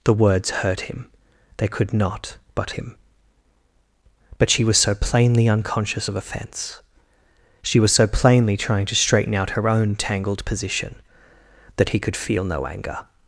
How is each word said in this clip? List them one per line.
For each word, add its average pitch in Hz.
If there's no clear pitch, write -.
The 117
words 101
hurt -
him. -
They 107
could -
not 104
but 98
him. -
But -
she 117
was 110
so 104
plainly 120
unconscious 107
of 98
offence, -
she -
was 107
so 110
plainly 120
trying 98
to -
straighten 107
out 98
her 107
own 110
tangled 98
position, -
that -
he -
could -
feel 98
no 76
anger. -